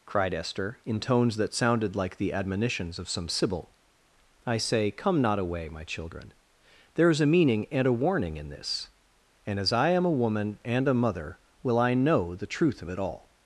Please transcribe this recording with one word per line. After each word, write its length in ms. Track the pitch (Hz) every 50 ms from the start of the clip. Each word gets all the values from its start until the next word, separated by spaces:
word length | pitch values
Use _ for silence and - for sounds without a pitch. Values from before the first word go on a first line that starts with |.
| _
cried 280 | - - 104 95 92 87
Esther, 460 | 80 82 - - - 95 101 143 - _
in 160 | 135 110 107
tones 380 | - - 127 120 120 120 107
that 160 | 110 107 - -
sounded 420 | - 127 117 120 117 110 98 90
like 220 | 101 92 92 -
the 160 | - 101 90 73
admonitions 640 | 98 95 95 95 98 113 120 - - 92 85 85
of 120 | 92 87 -
some 200 | - - 85 82
sibyl. 420 | - - - 117 92 80 - - _ _ _ _ _ _ _ _ _ _ _ _ _ _ _
"I 120 | 127 117
say, 320 | 110 - - 127 113 107 104
come 320 | - - - 202 185 151
not 160 | 123 110 104
away, 320 | 101 92 87 87 85 82 76
my 140 | 78 80 85
children. 500 | - - - 80 82 - 67 65 - - _ _ _ _ _ _ - - - - _ _
There 140 | - 165 175
is 120 | 156 143
a 60 | 156
meaning 400 | 143 160 180 170 135 113 107 107 -
and 160 | - 131 127
a 60 | 131 123
warning 440 | 117 135 175 196 165 101 82 78
in 120 | 76 73 73
this; 400 | 71 - - - - - - - _ _ _ _ _ _ _ _ _ _ _
and 140 | 107 101 101
as 120 | 98 95
I 180 | 120 117 135 165
am 140 | 180 180 180
a 60 | 175
woman 480 | 160 127 117 113 107 107 104 107 104 - -
and 220 | 113 117 127 135
a 80 | 143 131
mother, 440 | 120 120 113 95 90 76 73 - _ _ _ _ _
will 160 | - 127 117
I 160 | 117 120 123 123
know 420 | 127 131 151 165 131 - 85 87
the 120 | 98 104
truth 340 | - - - 175 147 110 -
of 80 | - 80
it 100 | 90 98
all!" 320 | 98 90 - - - _ _ _ _